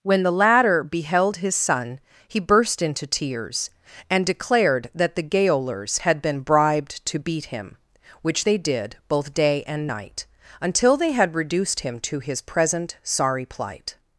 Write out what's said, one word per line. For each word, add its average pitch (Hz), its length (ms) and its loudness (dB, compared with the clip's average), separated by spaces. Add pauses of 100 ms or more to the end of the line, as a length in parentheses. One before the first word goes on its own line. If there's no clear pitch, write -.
When 190 200 4
the 180 80 2
latter 202 520 4
beheld 170 540 0
his 185 180 -4
son, 127 440 -2 (280)
he - 120 -4
burst 208 420 2
into 151 240 -2
tears, 127 640 -6 (400)
and 190 160 2
declared 170 720 2
that 170 200 0
the 175 80 -2
gaolers 139 760 0
had 156 220 0
been 143 180 -2
bribed 151 680 2
to - 140 -4
beat 156 280 -6
him, 110 320 -10 (440)
which 160 240 -2
they 214 140 4
did 131 400 -4 (120)
both 147 240 -2
day 147 320 2
and 151 240 -6
night, 107 400 -10 (340)
until 240 360 2
they 320 160 0
had 190 220 2
reduced 165 460 -2
him 120 200 -6
to - 180 -6
his 135 220 -6
present 170 600 -2
sorry 131 420 -2
plight. - 520 -10 (220)